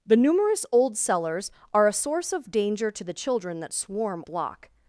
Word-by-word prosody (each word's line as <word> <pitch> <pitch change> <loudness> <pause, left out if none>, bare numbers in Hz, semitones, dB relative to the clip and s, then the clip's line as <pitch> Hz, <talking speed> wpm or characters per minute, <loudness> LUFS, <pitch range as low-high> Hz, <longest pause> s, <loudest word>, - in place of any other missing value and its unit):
"The 220 - +7
numerous 385 - +4
old 240 -2 +4
cellars 175 -3 0 0.2
are 210 0 +7
a 210 - +2
source 315 - -1
of 305 - -5
danger 210 +1 0
to 210 - -10
the 175 - -8
children 180 - -3
that 155 -3 -10
swarm 195 -4 -3
block. - - -7
215 Hz, 185 wpm, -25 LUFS, 190-265 Hz, 0.2 s, The